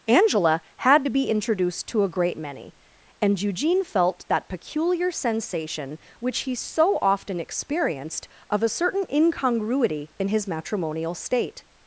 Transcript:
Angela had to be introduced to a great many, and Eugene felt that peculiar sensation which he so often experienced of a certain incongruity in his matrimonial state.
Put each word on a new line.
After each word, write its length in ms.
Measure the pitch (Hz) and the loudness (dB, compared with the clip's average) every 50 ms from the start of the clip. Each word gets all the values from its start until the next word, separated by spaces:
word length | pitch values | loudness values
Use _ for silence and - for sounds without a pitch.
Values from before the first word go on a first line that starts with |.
| _ | _
Angela 540 | - 226 320 440 415 254 214 170 160 156 160 - _ _ | 6 6 6 6 6 4 4 4 4 2 0 -4 _ _
had 280 | - - 247 277 311 262 | -2 4 4 4 4 4
to 60 | 277 | 2
be 200 | 220 269 269 - | 0 0 0 2
introduced 580 | 220 214 196 - 214 180 180 180 170 - - | 0 0 0 0 0 0 0 -2 -2 -6 -10
to 160 | - - 220 202 | -4 0 0 0
a 60 | 185 | 0
great 280 | 151 185 175 180 - | 0 0 0 0 -2
many, 360 | - 156 143 139 127 - - - _ _ _ _ _ _ _ _ _ | -4 -8 -10 -10 -12 -14 -16 -18 _ _ _ _ _ _ _ _ _
and 200 | 208 202 202 170 | 2 2 2 2
Eugene 420 | 190 208 185 180 262 320 359 381 370 | 0 -2 -2 0 0 2 2 2 0
felt 420 | - - 196 175 180 - - - - | 0 0 2 2 2 0 -4 -4 -2
that 180 | 180 160 - | -2 -2 -2
peculiar 640 | _ 190 170 - - - 302 320 349 359 330 359 359 | _ -12 -12 -12 -6 -4 -2 0 0 0 0 -2 -4
sensation 880 | 330 - - 240 220 220 214 - - 165 156 160 - - 143 135 151 - - - - - | -4 -2 -2 -2 -2 -2 -4 -4 -6 -6 -6 -6 -6 -8 -6 -8 -10 -12 -14 -20 -16 -6
which 200 | 233 247 233 - | -6 -4 -4 -4
he 140 | - - 254 | -6 -6 -6
so 460 | - - - - - 320 381 403 - | -6 -8 -6 0 2 2 2 2 2
often 380 | - 196 196 196 - - 185 175 | 2 2 2 0 -2 -6 -6 -6
experienced 880 | - - - - - - 285 349 339 214 151 135 139 156 - - - - - - - _ | -6 -6 -8 -10 -6 -4 -2 0 0 -2 -2 -4 -6 -8 -8 -10 -12 -12 -20 -20 -6 _
of 120 | 208 202 | -2 0
a 80 | 220 220 | 0 -2
certain 360 | - - 339 359 330 392 392 - | 0 0 -2 0 0 -2 -2 0
incongruity 1000 | - 294 320 339 320 - - 254 240 226 214 214 247 277 262 185 156 151 147 - _ - | 2 4 4 4 2 0 0 0 0 0 0 0 0 0 0 0 0 -4 -6 -10 _ -4
in 80 | 196 | -2
his 200 | 196 208 214 196 | 0 0 0 0
matrimonial 680 | 202 170 160 156 - 214 196 170 156 151 160 160 160 175 | -2 -4 -4 -4 -4 -4 -2 -2 -2 -2 -2 -4 -4 -4
state. 500 | - - - 254 247 202 151 - - - _ _ _ _ | -6 -4 -2 0 0 0 -2 -6 -14 -20 _ _ _ _